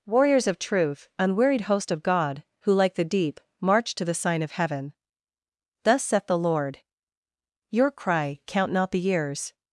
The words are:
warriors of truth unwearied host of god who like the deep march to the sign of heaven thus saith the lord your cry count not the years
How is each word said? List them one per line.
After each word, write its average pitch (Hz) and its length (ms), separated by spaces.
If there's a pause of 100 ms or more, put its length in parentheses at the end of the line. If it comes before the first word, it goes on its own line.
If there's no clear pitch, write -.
warriors 262 420
of 190 100
truth 160 520 (100)
unwearied 214 420
host 202 300
of 160 120
god 151 400 (180)
who 202 120
like 190 220
the 175 100
deep 165 340 (200)
march 202 360
to 175 100
the 170 80
sign 165 280
of 156 100
heaven 147 420 (920)
thus 254 200
saith - 240
the 180 100
lord 156 420 (880)
your 262 220
cry 151 560
count 190 240
not 185 200
the 185 80
years 170 540 (200)